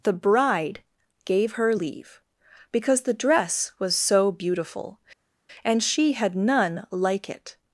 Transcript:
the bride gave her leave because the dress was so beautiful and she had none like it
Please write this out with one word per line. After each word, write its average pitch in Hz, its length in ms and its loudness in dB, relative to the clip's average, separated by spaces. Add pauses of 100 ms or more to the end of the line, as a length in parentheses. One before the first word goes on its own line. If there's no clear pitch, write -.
the 208 100 0
bride 202 680 0 (440)
gave 208 280 0
her 226 220 0
leave - 480 -8 (500)
because 254 300 2
the 247 120 0
dress 247 680 0
was 185 160 -2
so 196 360 2
beautiful 175 680 -6 (640)
and 226 180 2
she 302 320 2
had 220 220 -2
none 190 560 0
like 190 380 -2
it - 280 -14 (160)